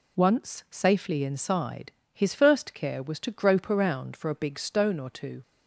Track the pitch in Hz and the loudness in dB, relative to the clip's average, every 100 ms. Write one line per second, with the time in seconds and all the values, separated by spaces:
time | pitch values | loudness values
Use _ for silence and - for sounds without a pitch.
0 | _ - 185 233 - - _ - 185 196 | _ 2 4 4 -4 -18 _ 0 2 2
1 | - 151 135 139 - 185 123 120 - _ | 0 -4 -2 -4 -2 -2 -2 -8 -14 _
2 | _ _ 196 - 285 294 - - 143 131 | _ _ -2 4 6 6 0 -6 -6 -6
3 | 135 156 - - 202 190 - 202 196 131 | -8 -6 -8 0 4 4 2 0 0 -2
4 | 131 127 160 147 147 143 - 208 208 165 | -8 -8 -8 -4 -6 -6 -4 0 0 -2
5 | 131 - 139 127 - _ | -8 -10 -12 -12 -18 _